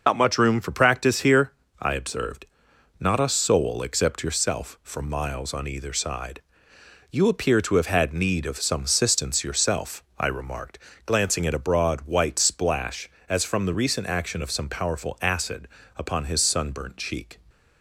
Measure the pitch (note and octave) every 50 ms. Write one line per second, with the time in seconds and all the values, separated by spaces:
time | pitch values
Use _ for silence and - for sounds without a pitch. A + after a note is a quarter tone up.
0 | _ A#2+ A2 A2+ B2+ B2 - - A#2 A2+ A2+ A#2 - - - - C3 B2 B2+ -
1 | - C3 A#2+ - - C#3 C3+ C3 C#3 - _ _ _ _ _ _ - C#2 C#2+ C2+
2 | C2 - - - A#1+ - - - - _ _ _ _ _ _ _ _ _ _ _
3 | - F#2 G#2 A#2+ C#3 C3+ - - - - A2 E2+ C#2 A#1+ A#1 A#1+ B1+ C2+ - -
4 | F2+ D#2+ - - - D#2+ - - - - D2+ - C#2+ - - _ _ - - -
5 | C#2+ D2 C#2+ D2 D2+ C#2+ C2+ C2 C2+ C#2 - C#2+ C#2 C#2+ C2+ C2+ B1+ C#2+ C#2 -
6 | - D2+ C2 B1 B1+ A#1+ - - _ _ _ _ _ _ - - - - - -
7 | _ _ - C3+ F#3 A#3 G3+ - - C#3 B2 A2 G2 - G2 F2+ E2 - G2 F2
8 | D#2+ D2 D2+ E2 F#2 F#2+ F#2 E2+ D2 C#2+ C2+ - - - - C#2+ C#2 D2 - -
9 | A#2+ A#2 - - - C2 - - - C#2+ - - - A2+ G#2 - - - - -
10 | _ _ _ - - C#2+ C2 C2 C2 C2 B1+ A#1 B1 - - - - - - -
11 | _ - A2+ A2 G2+ F#2 - F2+ F2 D#2+ D2 C#2+ C#2 F2+ F2 E2+ E2+ E2 D#2 C#2+
12 | - D2+ E2+ F2 E2+ D2+ - - - - - - F2+ E2+ D#2 C#2 B1+ A#1 - -
13 | - - _ _ _ - F#2+ F#2 - - - G#2 G2 F#2 E2+ G2 A#2+ C3+ - -
14 | F#2+ - F2 F2 E2+ - - E2+ D2 C2+ - - D2+ C#2+ - - F#2 F2 D#2+ -
15 | - D2+ - _ - F#2 F#2 F2+ - - B1+ - - - - - - - _ -
16 | - - F2+ D#2+ D2+ C#2+ D#2 D2+ - - - E2+ D2+ D2 C2 C#2 C2 C2 - -
17 | - - - A#1 - _ - - _ - _ _ _ _ _ _